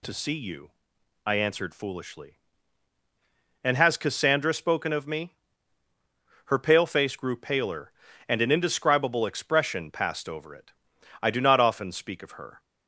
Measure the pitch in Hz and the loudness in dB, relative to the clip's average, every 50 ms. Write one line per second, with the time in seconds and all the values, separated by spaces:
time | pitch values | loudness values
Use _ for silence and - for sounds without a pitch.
0 | - - 101 - - 147 156 156 123 98 82 69 76 - _ _ _ _ _ _ | -12 -10 -10 -8 -6 -6 -6 -6 -8 -10 -10 -12 -16 -20 _ _ _ _ _ _
1 | _ _ _ _ _ 107 104 104 104 104 95 - 98 87 - - 107 101 92 87 | _ _ _ _ _ -2 0 0 0 -2 -2 -6 -8 -10 -8 -8 -8 -8 -8 -8
2 | 76 - - 78 73 69 _ _ _ _ _ _ _ _ _ _ _ _ _ _ | -10 -12 -16 -18 -18 -20 _ _ _ _ _ _ _ _ _ _ _ _ _ _
3 | _ _ _ _ _ _ _ _ _ _ _ _ - 131 127 127 165 170 156 - | _ _ _ _ _ _ _ _ _ _ _ _ -2 -2 4 4 4 4 4 2
4 | - 147 - - - 139 139 143 135 160 156 - _ 175 165 156 - 160 151 147 | -4 -4 -2 2 2 2 2 2 2 -2 -2 -2 _ 0 0 0 0 -4 -4 -4
5 | 139 143 156 156 170 180 _ _ _ _ _ _ _ _ _ _ _ _ _ _ | -4 -6 -8 -8 -8 -10 _ _ _ _ _ _ _ _ _ _ _ _ _ _
6 | _ _ _ _ _ _ _ _ _ - 135 127 - - 156 165 175 160 - 147 | _ _ _ _ _ _ _ _ _ -2 -2 0 4 6 6 6 6 4 2 0
7 | 143 135 - - - 131 123 113 - - 143 135 120 98 85 78 67 - _ _ | 0 0 -4 -4 -4 -4 -4 -6 -4 -4 -2 -2 -2 -2 -4 -8 -10 -14 _ _
8 | _ - - - - - 123 110 117 120 156 175 175 160 - - - 160 147 143 | _ -20 -20 -20 -4 -4 0 0 4 2 4 2 2 -2 -4 0 4 4 4 4
9 | 139 127 117 120 110 101 - - - _ 156 156 151 - - 92 82 76 - - | 2 -2 -2 -2 -2 -2 -4 -10 -4 _ 2 2 2 0 -6 -8 -8 -10 -6 -4
10 | 101 87 80 - - 87 80 78 76 76 73 67 _ _ _ _ _ _ _ _ | -4 -4 -4 -6 -8 -8 -10 -10 -12 -14 -20 -20 _ _ _ _ _ _ _ _
11 | _ - - - - 113 104 123 127 139 135 123 120 113 107 - 104 92 82 - | _ -20 -14 -4 -4 -2 -2 2 4 6 6 6 6 4 2 0 -10 -8 -10 -10
12 | - - 95 - - - - - 73 52 - - _ _ _ _ _ | -10 -10 -12 -12 -12 -16 -14 -16 -16 -16 -18 -20 _ _ _ _ _